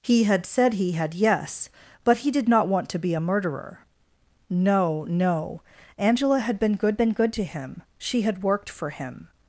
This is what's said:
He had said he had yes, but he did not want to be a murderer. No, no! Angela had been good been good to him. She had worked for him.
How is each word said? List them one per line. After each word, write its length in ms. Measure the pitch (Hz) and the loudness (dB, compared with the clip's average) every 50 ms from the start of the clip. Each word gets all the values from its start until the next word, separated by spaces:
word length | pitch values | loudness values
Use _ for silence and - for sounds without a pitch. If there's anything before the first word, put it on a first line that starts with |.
| _ | _
He 200 | - 240 233 226 | 4 4 4 6
had 240 | 208 202 185 180 | 4 2 2 0
said 260 | - - - 247 254 226 | -2 0 2 2 2 2
he 200 | 190 190 180 170 | 0 -2 -2 0
had 200 | 165 160 156 165 | -2 -4 -4 -2
yes, 560 | 175 214 220 196 143 - - - - - - _ - - - - _ _ | 0 2 2 2 0 -2 -10 -12 -14 -14 -14 _ -20 -20 -20 -20 _ _
but 140 | 240 233 | 2 2
he 140 | 240 - 294 | 4 2 0
did 180 | 247 285 226 233 | 0 2 2 4
not 180 | 233 226 175 | 4 4 4
want 220 | 185 196 185 - - | 2 0 -2 -2 -4
to 100 | - 175 | -6 -4
be 140 | 156 180 165 | -2 -2 -2
a 80 | 160 | -2
murderer. 600 | 165 170 190 208 185 170 139 135 - - - - _ _ _ _ _ _ _ _ _ _ _ _ _ _ | 0 0 0 0 0 -2 -6 -6 -10 -12 -16 -18 _ _ _ _ _ _ _ _ _ _ _ _ _ _
No, 560 | 185 180 185 196 196 196 185 165 156 156 - 170 | -2 2 2 4 4 4 2 0 0 -4 -4 -4
no! 540 | 170 175 185 180 170 156 156 - - 160 _ _ - - - - _ - | 0 2 2 2 2 0 -4 -6 -10 -14 _ _ -20 -20 -20 -20 _ 0
Angela 420 | 202 208 247 247 277 277 277 269 | 2 2 2 2 2 2 2 2
had 180 | 220 240 220 196 | 2 -2 -2 0
been 180 | 220 214 208 | 0 0 0
good 220 | 196 - 208 214 | 2 0 0 2
been 160 | 214 233 226 | 2 0 0
good 200 | 214 - 226 226 226 | 2 0 0 0 0
to 100 | 220 196 | -4 -6
him. 380 | 147 - 151 135 131 - 175 - _ _ | -6 -6 -10 -10 -10 -14 -16 -20 _ _
She 260 | _ - - - 240 | _ -8 -4 -2 0
had 200 | 196 220 202 185 | 0 0 -2 -2
worked 260 | 190 196 202 202 - - | 0 0 0 0 -2 -14
for 220 | - - 160 147 | -12 -8 -8 -8
him. 380 | - - 139 127 120 - 165 - _ _ _ | -8 -8 -10 -10 -10 -14 -18 -20 _ _ _